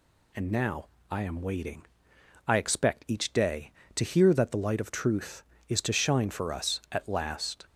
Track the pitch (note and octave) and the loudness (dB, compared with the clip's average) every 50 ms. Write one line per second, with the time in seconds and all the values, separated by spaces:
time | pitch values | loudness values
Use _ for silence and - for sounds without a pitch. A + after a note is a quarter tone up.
0 | _ _ _ _ _ _ _ G2+ F#2 F2+ G#2 A#2+ B2+ A2+ E2+ C#2+ - _ _ _ | _ _ _ _ _ _ _ -6 -2 -2 0 0 0 0 -2 -4 -8 _ _ _
1 | _ _ - G2+ G#2 F2+ E2+ E2+ F2 F#2+ F#2+ F2+ E2 D2+ D2+ - - _ _ _ | _ _ -4 -4 -4 -4 -6 -4 -4 -4 -4 -4 -6 -6 -10 -12 -18 _ _ _
2 | _ _ _ _ _ - - - _ - A2+ G#2 - - - - - A#2 - - | _ _ _ _ _ -20 -20 -8 _ 2 2 2 2 0 0 2 2 2 2 0
3 | - - A2+ G2+ - - _ A#2+ G#2+ F2 D2+ D2+ D2 - _ - - _ - - | -4 -4 -4 -2 -4 -2 _ 2 2 2 2 -4 -8 -12 _ -20 -20 _ -4 -4
4 | - - - E3+ F#3 F#3+ E3 C3 A#2 - - G#2 G2 G#2 A2 G#2 G2+ - - - | -4 0 4 6 6 6 6 4 2 0 0 -2 0 0 0 -2 -2 -6 -6 0
5 | - B2 A2 G2 - - - - - _ - _ _ - A#2+ - - - A2+ - | 2 2 2 2 -2 -6 -14 -18 -20 _ -20 _ _ -4 -4 -2 0 0 0 2
6 | - D3+ C#3+ C3 A2 G2 - - F#2 E2 D2 - - - - - - _ - - | 2 2 2 2 2 0 -2 -4 -4 -4 -4 -4 -4 -4 -4 -4 -8 _ -6 -4
7 | - - G2 F2 D#2 D#2 D2+ - - - - _ - _ _ | -4 -2 -2 -2 -2 -4 -6 -6 -8 -8 -8 _ -18 _ _